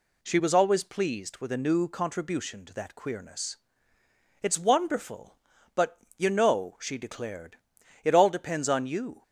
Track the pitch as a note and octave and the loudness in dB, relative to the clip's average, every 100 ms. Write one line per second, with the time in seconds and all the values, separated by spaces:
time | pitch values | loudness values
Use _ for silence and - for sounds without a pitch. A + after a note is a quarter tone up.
0 | _ _ - F3 E3 F3 G3 F#3+ - - | _ _ -2 0 4 4 4 2 -2 -4
1 | F#3 A2 F#2 - C3 B2+ C#3+ E3 F3 - | -4 -4 -10 -12 -6 -4 0 0 -2 -4
2 | E3+ F3+ D#3+ E3 - G2+ F2 - G2 - | -6 -6 -6 -6 -6 -14 -14 -12 -12 -10
3 | C#3+ G#2+ E2 D#2 - - _ _ _ _ | -8 -8 -10 -10 -10 -12 _ _ _ _
4 | _ _ _ _ G3+ E3+ F#3 C#4+ F4 B3+ | _ _ _ _ -4 0 4 4 2 -4
5 | - G#2+ - _ _ _ _ - E3+ _ | -6 -14 -16 _ _ _ _ 0 0 _
6 | _ - F#3+ G3 A3 A2 F2+ _ - C3 | _ -2 0 4 4 2 -4 _ -10 -8
7 | A2+ - A#2 F#2 E2 - _ _ _ _ | -10 -10 -10 -10 -16 -20 _ _ _ _
8 | D3+ E3 G3 E3+ - D#3+ C#3 C3+ C3 E3+ | 4 6 6 4 -4 -4 0 0 0 -6
9 | B3 - _ | -8 -12 _